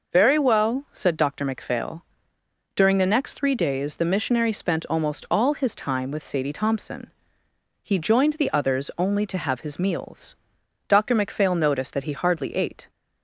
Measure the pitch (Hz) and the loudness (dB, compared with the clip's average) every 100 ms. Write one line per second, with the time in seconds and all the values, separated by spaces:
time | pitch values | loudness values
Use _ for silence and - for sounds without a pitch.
0 | _ 175 226 302 277 214 220 254 - - | _ 4 4 4 2 2 2 -2 -8 -2
1 | 185 165 147 - 139 131 - 120 120 170 | -2 2 -2 0 -4 -4 -2 -2 -2 -8
2 | _ _ _ _ _ _ _ - 190 196 | _ _ _ _ _ _ _ 2 4 4
3 | 185 220 - - 277 262 156 135 143 - | 2 2 -2 -4 -2 0 0 0 -4 -2
4 | 170 196 - 233 226 208 - 160 - 165 | 0 0 0 0 0 -2 -2 -2 0 0
5 | 151 147 - 196 254 294 254 - - 131 | 0 -4 -2 0 2 0 -2 -2 -4 -2
6 | 131 151 - 139 135 - 214 226 - 78 | -2 -6 -4 -4 -4 -2 0 0 -4 -12
7 | - _ _ _ _ _ _ _ _ 190 | -12 _ _ _ _ _ _ _ _ -2
8 | 160 233 302 294 - 151 135 131 143 - | 2 2 2 0 0 0 0 -2 -4 -4
9 | 190 202 208 180 151 131 151 - 190 160 | -2 0 -2 -4 -2 -4 -6 -4 -2 -2
10 | - - - - _ _ _ _ _ 202 | -6 -14 -16 -18 _ _ _ _ _ 4
11 | - 233 202 - 196 175 156 131 131 139 | 4 0 0 0 2 4 2 2 -2 -4
12 | 143 143 180 170 139 - 160 - - _ | -4 -2 0 0 -2 -2 -4 -6 -20 _
13 | _ _ | _ _